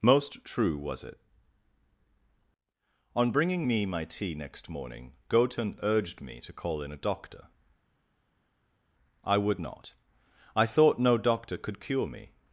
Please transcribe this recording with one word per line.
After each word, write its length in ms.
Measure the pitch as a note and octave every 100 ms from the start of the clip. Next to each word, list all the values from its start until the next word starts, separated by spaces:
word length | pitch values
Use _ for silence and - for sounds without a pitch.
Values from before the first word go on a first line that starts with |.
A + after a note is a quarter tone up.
Most 420 | A2+ C#3+ C#3+ -
true 340 | - - G#2 D2
was 260 | C#2+ C2
it. 160 | A#1+ - _ _ _ _ _ _ _ _ _ _ _ _ _ _ _ _ _ _ _
On 180 | A#2+ A#2+
bringing 360 | C3 E3+ F3+ C3+
me 180 | A2+
my 200 | G2+ F2
tea 300 | D#2+ - F#2+
next 360 | D2+ C#2+ - -
morning 440 | D2+ B1+ A#1 B1+ - _
Goton 500 | A2+ B2 - G#2+ -
urged 400 | G#2 A2 F#2 -
me 180 | C2 A#1+
to 100 | -
call 300 | - F2 D#2
in 100 | C#2+
a 60 | D2
doctor. 500 | G#2 G2 - - - _ _ _ _ _ _ _ _ _ _ _ _ _ _ _ _ _
I 120 | - G2+
would 240 | G2+ F#2+
not: 360 | D2+ G1+ - _ _ _ _ _ - A2
I 100 | A2
thought 320 | - D#3 -
no 200 | B2 A#2
doctor 380 | A#2 A2+ - F2+
could 240 | - G2
cure 260 | - C3+ F#2
me. 280 | B1 G#2 _ _